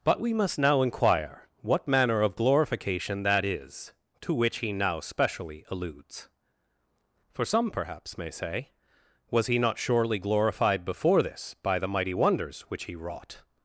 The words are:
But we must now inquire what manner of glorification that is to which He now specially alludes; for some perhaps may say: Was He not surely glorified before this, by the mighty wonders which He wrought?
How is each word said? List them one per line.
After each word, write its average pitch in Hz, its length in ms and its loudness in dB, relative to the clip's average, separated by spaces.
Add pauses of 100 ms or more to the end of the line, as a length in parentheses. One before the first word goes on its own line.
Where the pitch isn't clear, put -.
But - 160 2
we 226 140 0
must 214 240 0
now 143 240 6
inquire 98 640 2 (140)
what 117 260 0
manner 127 340 4
of 104 140 2
glorification 113 880 0
that 101 220 2
is 73 500 -6 (280)
to - 120 -4
which 117 260 0
He 110 120 -4
now 95 300 0
specially 80 680 -4
alludes; 87 600 -10 (1040)
for 123 120 -2
some 226 240 0
perhaps 85 480 -8
may 82 140 -6
say: 87 400 -8 (600)
Was 117 160 2
He 120 100 2
not 120 220 2
surely 113 400 2
glorified 104 680 2
before 160 380 2
this, - 400 -8
by 92 160 0
the 92 80 -2
mighty 95 260 -2
wonders 101 500 0
which - 220 -10
He 87 100 -10
wrought? 82 480 -12 (220)